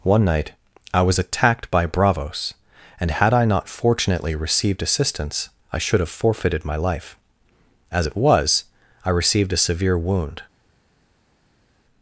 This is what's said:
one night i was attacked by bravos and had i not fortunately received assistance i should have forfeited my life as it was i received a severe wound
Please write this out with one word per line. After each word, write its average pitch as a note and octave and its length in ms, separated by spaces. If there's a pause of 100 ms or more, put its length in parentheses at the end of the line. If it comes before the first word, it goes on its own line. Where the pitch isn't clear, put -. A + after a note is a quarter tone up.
one G#2 220
night D#2+ 280 (400)
i F#2 100
was F#2 160
attacked - 500
by F2 160
bravos E2+ 680 (460)
and E2+ 120
had G#2 220
i A#2+ 120
not G2+ 240
fortunately F#2 640
received E2 460
assistance - 680 (240)
i - 60
should - 220
have E2 80
forfeited F2 560
my D2+ 120
life F2 400 (760)
as E2+ 160
it D2+ 120
was G#2 480 (400)
i F#2 60
received F#2+ 420
a F2 40
severe F2+ 400
wound E2+ 460 (1600)